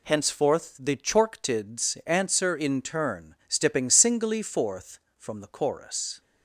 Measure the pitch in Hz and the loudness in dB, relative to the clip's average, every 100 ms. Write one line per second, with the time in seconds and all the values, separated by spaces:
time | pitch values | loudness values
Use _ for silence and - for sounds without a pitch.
0 | - 151 - - 147 160 - - 131 139 | 0 0 0 2 4 4 0 -8 -4 -4
1 | - 214 220 - - 110 104 117 - - | 2 2 2 -2 -2 -2 -4 -6 -4 -4
2 | - 175 190 - 185 156 151 135 - 160 | -2 -2 0 0 0 0 -2 -2 -4 -2
3 | 147 90 80 - _ - 151 139 127 - | -2 -4 -10 -20 _ 0 2 2 4 6
4 | 233 233 220 220 208 175 110 92 - - | 6 4 -2 -2 -2 -2 -2 -4 -12 -20
5 | _ _ - 107 101 - 143 92 - - | _ _ -10 -10 -12 -4 -2 -2 -8 -8
6 | - - _ _ | -8 -12 _ _